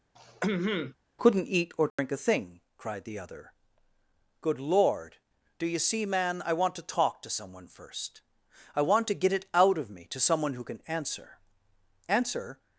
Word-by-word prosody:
"Couldn't 215 Hz, -7 st, +6 dB
eat 175 Hz, -3 st, +1 dB
or 155 Hz, -, +5 dB
drink 140 Hz, -2 st, -4 dB
a 140 Hz, -, -1 dB
thing," 90 Hz, -10 st, -1 dB, 0.2 s
cried 105 Hz, -3 st, -8 dB
the 105 Hz, -2 st, -9 dB
other. 90 Hz, -, -15 dB, 0.9 s
"Good 155 Hz, -3 st, -1 dB
Lord, 140 Hz, -, +2 dB, 0.4 s
do 165 Hz, -, 0 dB
you 170 Hz, 0 st, -2 dB
see, 215 Hz, +7 st, +2 dB
man, 185 Hz, -3 st, 0 dB
I 165 Hz, -, +1 dB
want 180 Hz, +2 st, +1 dB
to 170 Hz, -, -8 dB
talk -, -, 0 dB
to -, -, -12 dB
someone 95 Hz, -3 st, -6 dB
first? -, -, -10 dB, 0.5 s
I 145 Hz, -, +2 dB
want 225 Hz, +10 st, +4 dB
to 205 Hz, -, +1 dB
get 190 Hz, 0 st, +2 dB
it 190 Hz, -1 st, -1 dB
out 185 Hz, 0 st, +7 dB
of 140 Hz, -8 st, -4 dB
me 90 Hz, -5 st, -16 dB
to -, -, -7 dB
someone 150 Hz, 0 st, +3 dB
who 125 Hz, -1 st, -9 dB
can -, -, -10 dB
answer 160 Hz, -9 st, -5 dB, 0.7 s
answer. 210 Hz, -, 0 dB
165 Hz, 170 wpm, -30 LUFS, 125-185 Hz, 0.9 s, out